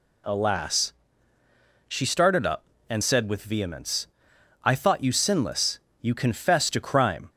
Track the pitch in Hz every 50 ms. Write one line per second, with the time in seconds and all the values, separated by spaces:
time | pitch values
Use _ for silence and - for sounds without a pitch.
0 | _ _ _ _ _ 104 101 101 107 107 98 87 78 78 - - - - _ _
1 | _ _ _ _ _ _ _ _ _ _ _ _ _ _ _ _ _ _ - -
2 | 135 - - - 170 190 185 175 110 80 78 - _ _ _ _ _ _ 117 107
3 | - - 139 123 113 101 104 95 - 104 110 107 98 87 78 65 71 - - -
4 | - _ _ _ _ _ _ _ _ _ _ _ - 120 131 131 - 202 175 -
5 | 135 131 120 - - - 202 170 113 76 - - - - - - _ _ _ _
6 | - 117 120 - - 123 104 - - - 175 151 - - - 120 - - - 139
7 | 127 107 82 65 87 - _